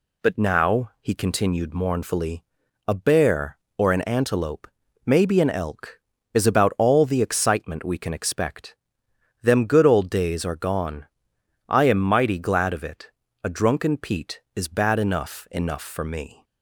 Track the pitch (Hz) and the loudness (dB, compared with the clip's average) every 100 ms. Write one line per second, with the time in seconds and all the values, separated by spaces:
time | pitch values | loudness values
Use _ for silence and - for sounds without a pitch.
0 | _ _ 110 98 104 87 82 113 120 _ | _ _ -2 0 0 2 2 0 -4 _
1 | - 101 95 - 98 87 85 82 92 87 | -8 -4 -4 -2 -2 -2 -4 -4 -2 -2
2 | 85 87 80 82 _ _ _ _ - 98 | -4 -4 -4 -8 _ _ _ _ -6 -2
3 | - 160 139 76 73 - _ - 101 92 | 2 4 4 2 -4 -12 _ 0 2 2
4 | - 120 135 95 78 76 - _ _ _ | 0 -2 -2 -2 -4 -8 -16 _ _ _
5 | - 147 196 190 147 95 80 - - - | 2 2 4 2 2 0 -6 -8 -18 -20
6 | _ _ _ 113 107 104 101 - 117 147 | _ _ _ 0 2 4 2 2 4 4
7 | 139 135 107 - - 107 - 80 87 87 | 4 0 0 0 0 0 -2 -8 -6 -6
8 | 87 80 - - 78 - - _ _ _ | -6 -6 -6 -4 -6 -8 -20 _ _ _
9 | _ _ _ _ 113 123 110 147 151 110 | _ _ _ _ 2 2 4 4 6 4
10 | 90 101 87 82 92 80 92 98 82 73 | 2 -2 0 -2 -6 -4 -2 -2 -4 -8
11 | 73 _ _ _ _ _ _ 127 143 98 | -16 _ _ _ _ _ _ 2 2 2
12 | 95 110 123 90 95 92 92 87 78 78 | 2 2 2 -2 0 0 0 -4 -10 -14
13 | - _ _ _ 95 85 110 143 156 147 | -20 _ _ _ -8 0 0 2 -2 -4
14 | - 92 - - _ - 87 98 107 110 | -4 -6 -6 -16 _ -10 -6 -2 0 2
15 | 101 90 73 - - 90 85 73 - - | 0 -2 -4 -14 -10 -4 -4 -6 -10 -8
16 | 78 80 69 - _ _ | -6 -8 -10 -16 _ _